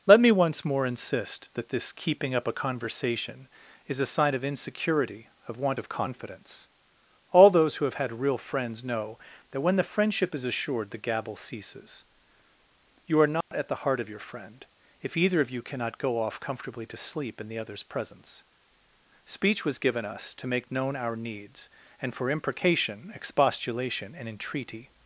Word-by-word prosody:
Let 200 +3 +13
me 240 -1 +9
once 175 -5 +4
more 135 -3 +1
insist 120 -1 -2
that - - -6
this - - 0
keeping 145 -4 -3
up 120 -1 0
a - - 0
conversation 125 0 -3 0.4
is 140 -1 -3
a 135 - +2
sign 145 +3 +4
of 130 -1 -2
insecurity, 140 -4 -1 0.2
of 120 0 -9
want 135 -1 0
of - - -7
confidence. - - -6 0.7
All 185 +3 +13
those 160 -5 +4
who 145 - 0
have 130 - -2
had 130 -5 -2
real 130 +2 0
friends 120 -2 -4
know 115 -3 -5 0.3
that 135 - -4
when 180 +7 +3
the 185 - +4
friendship 210 -4 +1
is 140 -4 -4
assured 115 -3 -1
the - - -8
gabble 110 -1 -3
ceases. - - -8 1.0
You 155 -1 +4
are 155 - +8
not 160 +3 -3
at - - -2
the - - -4
heart 135 -3 +2
of 115 -3 -5
your 105 0 -11
friend, - - -14 0.4
if - - -6
either 180 -1 +4
of 130 -3 -1
you 125 -2 -5
cannot 120 -2 -6
go 120 -4 0
off 110 - -3
comfortably 130 -4 -8
to - - -12
sleep 140 -11 -4
in 110 - -10
the 110 +1 -7
other's 100 -2 -8
presence. - - -8 0.8
Speech 200 -1 +1
was 145 -4 0
given 120 -4 +1
us 100 - -7
to - - -9
make 125 -1 -2
known 130 +1 -1
our 115 -3 -3
needs, 110 -3 -9 0.3
and 130 -3 -4
for 125 0 -3
imprecation, 155 - +1
expostulation, 125 -6 0
and 120 -4 -9
entreaty. 115 +2 -7
130 Hz, 180 wpm, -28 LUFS, 115-150 Hz, 1.0 s, Let